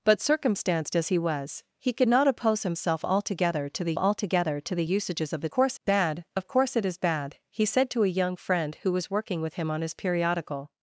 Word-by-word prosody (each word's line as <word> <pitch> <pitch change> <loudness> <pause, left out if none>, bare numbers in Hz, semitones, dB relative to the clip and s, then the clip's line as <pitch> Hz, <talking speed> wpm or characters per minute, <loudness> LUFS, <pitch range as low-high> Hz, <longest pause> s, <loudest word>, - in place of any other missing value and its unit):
But 215 0 +6
circumstanced 200 - +1
as 165 -2 +1
he 180 - +3
was 155 -4 -3
he 250 -1 -1
could 250 +1 +3
not 260 +4 +6
oppose 225 -5 +2
himself 170 -3 -1
altogether 180 -6 0
to 145 +5 -5
the 165 -2 -1
altogether 185 -6 +1
to 165 +5 -5
the 170 -1 0
usages 175 -4 -2
of 155 - -3
the 160 - -2
course. 265 +1 +2
"Bad; 175 -5 +1
of 190 -1 -3
course 260 +4 +2
it 230 -4 +1
is 180 -2 -2
bad," 155 -6 -2
he 215 0 0
said 255 +5 +2
to 230 -3 +2
a 190 -2 +1
young 180 -1 0
friend 165 -5 -1
who 190 - +2
was 180 0 -2
working 200 -4 -2
with 160 -1 -4
him 160 -2 -3
on 155 +1 -2
his 160 -1 -4
periodical. 170 -5 -2
180 Hz, 220 wpm, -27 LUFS, 160-210 Hz, -, But